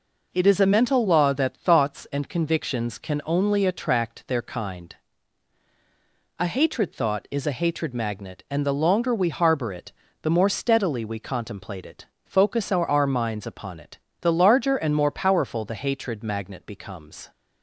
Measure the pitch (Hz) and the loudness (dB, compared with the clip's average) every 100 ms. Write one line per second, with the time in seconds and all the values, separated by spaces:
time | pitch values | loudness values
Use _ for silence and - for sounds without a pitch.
0 | _ _ _ 180 185 190 196 202 240 262 | _ _ _ 2 2 4 4 4 2 2
1 | 214 160 139 135 131 _ - 165 143 - | 4 4 4 2 -2 _ 4 4 4 -4
2 | - 143 139 170 151 160 - 123 117 - | -6 -6 -4 -2 0 -2 -2 -4 -4 -6
3 | - 147 - 175 208 208 190 180 - 123 | -6 -4 0 0 2 2 0 -2 0 0
4 | 117 - - 123 - 123 101 90 85 - | 0 -8 -4 -4 -4 -6 -6 -8 -14 -20
5 | _ _ _ _ _ _ _ _ _ _ | _ _ _ _ _ _ _ _ _ _
6 | _ _ _ - 175 233 320 - 180 - | _ _ _ -6 -4 0 0 0 -4 -2
7 | 117 104 - 143 139 123 170 165 151 120 | -2 -2 -4 -4 -4 -2 -2 -2 -6 -4
8 | 110 101 98 92 _ 143 143 139 156 208 | -4 -4 -10 -14 _ -2 0 0 2 2
9 | 247 220 175 131 170 156 117 90 - _ | 0 0 -2 2 2 2 -2 -8 -14 _
10 | _ _ 156 170 196 - - 226 190 127 | _ _ 0 2 2 0 2 2 2 -2
11 | 107 110 - 127 117 101 - 98 85 82 | -4 -6 -4 -6 -4 -10 -8 -10 -12 -18
12 | - _ _ 190 202 233 - 180 170 147 | -20 _ _ 2 2 0 0 0 2 2
13 | 139 131 113 107 110 - 98 82 73 - | 2 0 -2 -4 -8 -10 -10 -10 -16 -20
14 | _ _ 170 165 185 254 269 269 156 151 | _ _ 0 4 6 6 2 0 0 2
15 | 147 - 190 190 135 117 107 110 139 139 | 0 0 0 2 0 -4 -6 -4 -4 -4
16 | - 107 110 101 95 92 - 101 - 87 | -6 -6 -4 -4 -6 -12 -12 -12 -10 -12
17 | 78 - - _ _ _ | -14 -18 -20 _ _ _